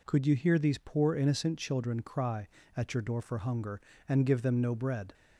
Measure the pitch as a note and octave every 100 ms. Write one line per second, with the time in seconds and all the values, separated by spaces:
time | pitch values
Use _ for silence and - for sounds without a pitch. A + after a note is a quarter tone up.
0 | - D3 C3+ C#3 F3 E3+ D3 C3+ - D3+
1 | D3+ D#3 C#3 C#3+ E3 D#3+ - C3 A#2+ A#2
2 | - - B2 A2 G#2 - - - A#2+ B2+
3 | A2 A#2 - A#2+ A#2+ A#2+ G#2+ G#2 - -
4 | - C3+ C3 C3 B2+ B2 A#2+ A#2 C3 A#2+
5 | F#2 - _